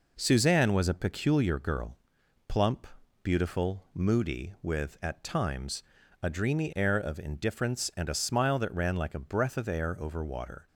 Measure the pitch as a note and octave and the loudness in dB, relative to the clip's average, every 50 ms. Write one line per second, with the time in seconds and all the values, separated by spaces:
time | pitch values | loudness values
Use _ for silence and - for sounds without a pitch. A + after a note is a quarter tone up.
0 | _ _ _ - - - F3 A#2+ G#2+ D#3+ F3 E3 C3 G#2+ G2+ F#2+ F2+ F2+ E2+ - | _ _ _ -6 2 4 4 6 6 6 6 6 6 6 6 4 4 2 2 0
1 | - G2 - - - C#3+ D3+ D3+ B2 F2+ D#2 C#2 - E2+ D2+ B1+ A#1 A1 A#1+ _ | -2 -4 -4 0 2 2 4 4 4 2 0 0 -2 -2 -2 -2 -4 -8 -12 _
2 | _ _ _ _ _ _ _ _ _ - - G#2+ G2+ A2 C3 - - - - - | _ _ _ _ _ _ _ _ _ -2 2 4 4 4 2 -2 -8 -20 -20 -20
3 | - _ _ _ _ F#2+ F2 E2+ F2+ E2+ - F#2 F2+ F#2 F#2+ F#2+ - _ _ F2 | -20 _ _ _ _ 2 2 2 2 0 0 -2 -2 -2 -2 -6 -12 _ _ -2
4 | F2+ G2+ A2+ A#2+ A2+ E2 C2 B1 C2+ F2+ G2+ _ - F2 D#2+ D2+ D2 C#2+ - - | 0 2 2 2 2 0 -4 -6 -8 -10 -12 _ -4 -2 -2 -2 -2 -4 -6 -6
5 | - E2 - _ - - - E3 A#2 D#2+ C2+ B1+ C2+ C2+ - - _ _ _ _ | -6 -6 -6 _ -12 -6 -4 -2 -2 -2 -4 -6 -6 -8 -10 -10 _ _ _ _
6 | _ _ _ _ - E2+ D#2+ F2 G#2 C3+ D3 D#3 D#3 - - - G2+ G2 G2+ G#2 | _ _ _ _ -6 -4 -2 -2 -2 0 0 0 -2 -2 -2 0 2 2 2 0
7 | - D2+ D2+ - F2 D2+ D2 D2 - A2 - - B2+ A#2+ B2 - - - _ F2+ | 0 -4 -6 -6 -6 -8 -6 -2 -2 -4 -2 -2 -2 -2 -2 -4 -6 -6 _ -4
8 | E2 D2 D2+ - - - A#2+ A#2+ B2+ C3+ C#3 C3 A2+ - - F2 F2 F2+ F#2 F2+ | -4 -2 -2 -4 -2 0 0 0 2 2 2 0 -2 -2 -2 0 0 0 0 0
9 | D#2 D2+ - D#2 C2+ - - G#2+ B2+ C3 - C3 A2+ G#2+ E2+ D#2+ D#2+ E2 F2 F2+ | -2 -4 -4 -8 -8 -4 -2 0 0 0 -2 -4 -4 -2 -2 -2 -2 -2 -2 -4
10 | D#2 D2+ D2+ E2 D#2 D2 C2 A#1+ A#1+ - - - - _ _ | -6 -6 -6 -6 -6 -6 -6 -8 -8 -8 -12 -16 -18 _ _